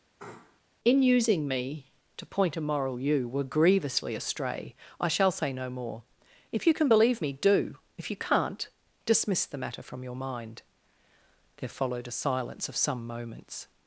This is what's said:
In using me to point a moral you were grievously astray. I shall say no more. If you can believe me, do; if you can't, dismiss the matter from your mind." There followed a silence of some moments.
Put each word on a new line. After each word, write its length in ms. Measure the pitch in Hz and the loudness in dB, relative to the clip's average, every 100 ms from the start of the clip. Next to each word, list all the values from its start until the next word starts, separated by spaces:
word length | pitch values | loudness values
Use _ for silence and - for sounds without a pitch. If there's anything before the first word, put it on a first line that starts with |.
| _ _ - - - _ _ _ | _ _ -18 -18 -20 _ _ _
In 160 | 240 269 | 4 6
using 460 | 254 247 233 175 143 | 6 4 4 2 2
me 400 | 131 127 156 - _ _ - | -2 -2 -6 -12 _ _ -16
to 100 | 156 | -6
point 300 | - 185 165 | 0 0 0
a 40 | |
moral 380 | 151 147 135 123 | -2 0 -2 -2
you 300 | 139 147 120 | 0 0 0
were 160 | 135 | -2
grievously 720 | 131 156 170 196 147 - 131 110 | -2 4 6 4 0 -4 -4 -6
astray. 580 | - - 131 120 - - - - | -6 -4 -4 -6 -10 -14 -20 -4
I 60 | 170 | -2
shall 240 | - 196 | 2 2
say 220 | - 147 | 2 -4
no 180 | 131 127 | -2 -6
more. 320 | 127 120 113 _ _ _ _ _ | -6 -8 -8 _ _ _ _ _
If 160 | 233 339 | 0 2
you 80 | |
can 160 | 320 294 | 4 4
believe 340 | 220 240 240 | 6 6 4
me, 120 | 143 | -2
do; 460 | 135 196 196 123 139 _ - | 2 4 4 2 -8 _ -14
if 140 | - | -8
you 40 | - | -8
can't, 520 | - 190 135 - - _ _ _ | 0 2 2 -6 -12 _ _ _
dismiss 400 | - 220 - 185 | 0 2 2 -2
the 140 | - 135 | -2 -6
matter 240 | 123 117 | -6 -8
from 220 | - 127 | -10 -10
your 120 | 127 127 | -8 -6
mind." 460 | 135 123 113 110 _ _ _ _ _ _ _ _ _ - | -6 -6 -8 -12 _ _ _ _ _ _ _ _ _ -10
There 200 | 127 - | -10 -4
followed 300 | 127 123 120 | -4 -2 -6
a 140 | - | -4
silence 480 | 147 131 120 - - | -2 -2 -4 -6 -8
of 80 | - | -2
some 320 | - 123 117 | -2 -2 -6
moments. 580 | 117 117 113 - - - _ | -8 -8 -12 -14 -16 -16 _